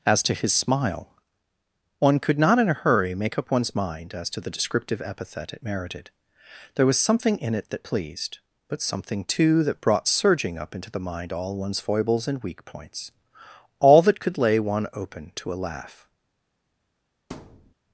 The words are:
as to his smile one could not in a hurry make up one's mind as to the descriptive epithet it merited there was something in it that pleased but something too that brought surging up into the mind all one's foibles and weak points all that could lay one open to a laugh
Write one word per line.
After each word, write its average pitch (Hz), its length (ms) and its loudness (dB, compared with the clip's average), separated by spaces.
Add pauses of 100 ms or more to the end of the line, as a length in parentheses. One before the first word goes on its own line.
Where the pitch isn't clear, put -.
as 107 180 4
to - 100 -2
his 101 200 -2
smile 123 600 -2 (840)
one 143 200 4
could 147 200 0
not 170 180 6
in 233 100 2
a 165 60 2
hurry 101 400 2
make 107 240 -2
up - 140 -4
one's 123 240 0
mind 85 400 -4
as 87 160 -6
to - 100 -8
the - 80 -8
descriptive - 500 -4
epithet - 540 -10
it - 80 -16
merited 92 500 -8 (640)
there 131 120 4
was 135 100 4
something 220 420 2
in 117 140 -2
it 107 180 -4
that - 140 -8
pleased - 580 -6 (280)
but - 140 -8
something 101 420 -6
too 160 380 2
that 143 180 -2
brought 107 260 2
surging 127 520 0
up 80 160 -8
into 92 160 -10
the 95 100 -6
mind 87 320 -6
all 92 240 -4
one's 98 240 -6
foibles 110 480 0
and 135 160 -4
weak 90 220 -10
points - 480 -16 (680)
all 143 240 10
that 196 160 2
could - 180 -4
lay 113 220 4
one 107 360 -2
open 90 420 -10
to - 160 -8
a 90 80 -6
laugh 80 480 -10 (1900)